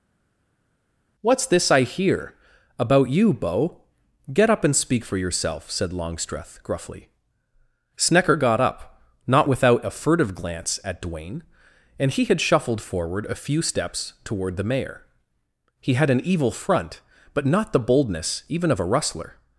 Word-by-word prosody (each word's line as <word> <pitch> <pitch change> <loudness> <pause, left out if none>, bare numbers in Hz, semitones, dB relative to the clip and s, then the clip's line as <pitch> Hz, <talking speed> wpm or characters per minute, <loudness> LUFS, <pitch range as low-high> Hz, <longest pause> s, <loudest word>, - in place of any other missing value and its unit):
"What's 260 +3 +3
this 180 -4 +4
I 135 - +7
hear 180 +9 -1 0.4
about 135 +1 +4
you, 195 +6 +4
Bo? - - -3 0.5
Get 220 +9 +5
up 215 -4 +1
and 145 -4 +3
speak 130 -6 +2
for 100 - -5
yourself," 90 -2 -3
said 85 - -2
Longstreth, 85 -2 -7
gruffly. - - -9 0.9
Snecker 165 -3 +5
got 120 -6 +2
up, - - -2 0.2
not - - +4
without 125 -3 +4
a 100 - -4
furtive 150 - 0
glance 85 -2 -4
at 95 -2 -8
Duane, 85 - -10 0.5
and 135 -1 +1
he 255 - +1
had 200 -8 +2
shuffled 125 -10 +2
forward 90 +2 -6
a - - -5
few 145 +4 -3
steps 165 - -3
toward 95 -2 -5
the 100 - -4
Mayor. 130 +3 -4 0.8
He 135 - 0
had 135 +3 +3
an 125 - +4
evil 160 -9 0
front, - - -2 0.3
but 145 - -2
not 215 +11 +1
the 150 - +3
boldness 125 - 0
even - - -1
of - - 0
a - - -1
rustler. - - -2
130 Hz, 155 wpm, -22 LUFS, 100-165 Hz, 0.9 s, I